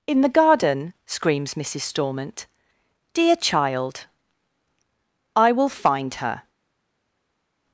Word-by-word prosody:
In 280 -3 +2
the 285 - +4
garden?" 245 - +3
screams 145 -3 -2
Missus 145 -1 -6
Stormont." 135 -2 -5 0.7
Dear 335 0 +4
child! 135 - -1 1.3
I 225 +2 +6
will 270 +3 +2
find 135 - -1
her." - - -6
155 Hz, 95 wpm, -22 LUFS, -, 1.3 s, I